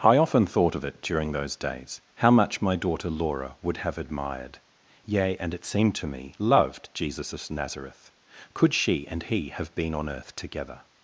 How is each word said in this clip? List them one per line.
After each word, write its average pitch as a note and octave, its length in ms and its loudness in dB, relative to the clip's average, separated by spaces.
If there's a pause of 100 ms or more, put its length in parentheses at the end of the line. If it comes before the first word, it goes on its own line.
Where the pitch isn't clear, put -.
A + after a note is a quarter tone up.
I A#2 140 8
often C#3 300 4
thought F2 260 2
of C#2+ 100 -4
it C#2+ 200 -8
during D#2 280 -2
those C#2+ 240 -4
days, C2 460 -8 (140)
how A#2+ 160 6
much A2 280 4
my F#2+ 160 2
daughter E2+ 320 -2
Laura D2+ 540 -4
would E2+ 160 -2
have E2 220 -4
admired, C#2 580 -8 (480)
yea, F#2+ 320 0
and E2+ 160 -4
it - 100 -10
seemed G#2+ 320 2
to - 120 -6
me, C2+ 300 -10
loved G#2 560 2
Jesus D2+ 400 -6
of - 160 -12
Nazareth, C#2 600 -8 (440)
could D#3+ 180 4
she D2+ 360 0
and E2+ 160 -6
he E2+ 260 -4
have D#2+ 240 -8
been E2 200 -2
on D2+ 140 -4
earth C2+ 280 -10
together. C#2+ 440 -10 (240)